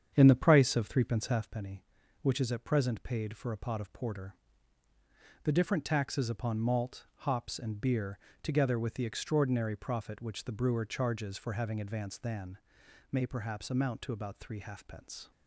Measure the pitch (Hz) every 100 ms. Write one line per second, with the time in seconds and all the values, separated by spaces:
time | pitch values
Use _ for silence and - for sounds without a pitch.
0 | _ - 135 131 - 151 131 120 107 135
1 | 117 113 - 120 - 113 98 98 _ _
2 | _ _ 135 131 120 117 - 147 127 113
3 | - 120 107 107 123 107 - 110 104 -
4 | 113 101 95 - _ _ _ _ _ _
5 | _ _ - - - 147 175 185 - 151
6 | 135 - 117 117 120 110 113 123 120 -
7 | - _ - 123 - - 117 104 131 120
8 | 98 98 - _ - 143 131 120 113 -
9 | 113 - - 151 139 123 110 104 - 120
10 | - 107 117 - - 110 127 117 107 -
11 | 123 113 104 98 - 110 110 110 101 110
12 | 98 - 120 110 92 95 _ _ - -
13 | _ 135 127 123 107 107 - 127 135 113
14 | - 107 104 - - 107 104 101 - 78
15 | - - - _